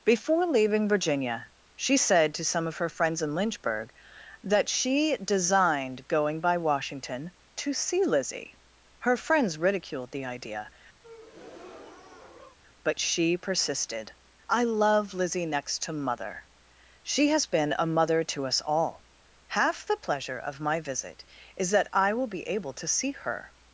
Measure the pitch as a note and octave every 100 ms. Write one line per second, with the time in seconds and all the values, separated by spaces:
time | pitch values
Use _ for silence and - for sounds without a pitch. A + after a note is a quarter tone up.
0 | - A3+ - D#4+ F4+ C4 G#3+ G#3+ G#3 G#3
1 | E3 C#3+ B2+ A#2 - _ _ - - C4+
2 | - F3+ D#3 D#3 D#3+ E3+ E3 - E3+ -
3 | E3 D#3+ D3+ D3+ G#3+ - A#2+ G#2+ A2+ -
4 | - - - - - G#3 - - B3+ C#4
5 | D#4 C#4 G3 G3+ F3 G3 F3+ D3 C3 B2+
6 | - D#3 D3+ D#3+ F3 F3 D#3+ C#3+ - C#3
7 | - B2+ E3+ _ _ - C#4+ C4 - F4+
8 | F4 D3 B2+ - - - _ _ _ -
9 | B3 A#3+ - D#4 A3 D#3 F3+ G3+ - C#3+
10 | B2+ C#3 C3 B2 A#2 G#2+ G#2 - - _
11 | A4+ A4+ A4 - - E4+ F4+ F4+ - F4
12 | F#4 - - - - - - _ D#3+ D3+
13 | - - E3 F3 - F#3 - C#3 - A#2
14 | G#2+ - _ _ - A3 A#3+ G#3+ G#3 G#3+
15 | G3+ F#3 F3+ F3+ E3 C#3+ - - - D#3
16 | C3+ A#2 G#2 F#2 - _ _ _ _ _
17 | - - D4 D4+ - E3+ D3 - E3 D#3+
18 | D#3+ E3 D#3+ - C3+ - - D#3 D3 -
19 | _ _ _ _ _ G3+ C4+ E4+ - G#4
20 | - C#3+ C3 B2+ - C3+ D3+ D#3+ D3+ B2+
21 | F2+ - - - - - F3+ G3+ - G3
22 | G3 A3+ C4 F#3 - G3+ D3 - D#3+ -
23 | E3 C#4 - A2 - _ _